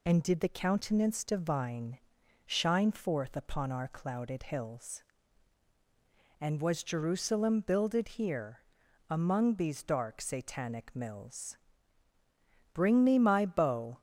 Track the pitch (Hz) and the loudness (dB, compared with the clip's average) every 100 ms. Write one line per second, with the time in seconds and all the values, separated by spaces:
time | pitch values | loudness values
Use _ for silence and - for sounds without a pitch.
0 | 175 170 156 175 180 - 185 202 - 214 | 4 2 4 0 0 0 0 0 0 2
1 | 220 220 - 202 165 143 123 120 117 127 | 2 0 -4 -2 0 -2 -2 -6 -8 -10
2 | _ _ _ _ - - 165 180 214 - | _ _ _ _ -6 0 2 4 2 0
3 | - 151 131 143 - - 135 127 131 - | -2 -2 -2 -6 -4 -4 -2 -4 -6 -8
4 | 139 123 120 131 - 143 113 117 - - | -8 -6 -6 -8 -6 -6 -6 -12 -14 -16
5 | _ _ _ _ _ _ _ _ _ _ | _ _ _ _ _ _ _ _ _ _
6 | _ _ _ _ 151 151 165 170 - 165 | _ _ _ _ -4 -2 0 -2 -4 -4
7 | 160 185 - 214 220 220 196 190 214 233 | -2 -2 -2 0 2 0 2 0 2 -2
8 | 220 - 214 131 107 117 _ _ _ _ | -4 -4 -4 -4 -6 -14 _ _ _ _
9 | _ 160 175 196 240 202 160 143 - 143 | _ 0 2 4 2 2 -2 -4 -2 -2
10 | 113 - - 131 - - 123 117 - 127 | -2 -8 -8 -8 -6 -6 -6 -8 -8 -8
11 | 117 104 113 - - - _ _ _ _ | -8 -8 -14 -14 -14 -16 _ _ _ _
12 | _ _ _ _ _ _ _ - 190 247 | _ _ _ _ _ _ _ 0 4 6
13 | 254 262 226 196 202 175 151 117 117 123 | 6 6 6 6 2 2 2 2 -6 -10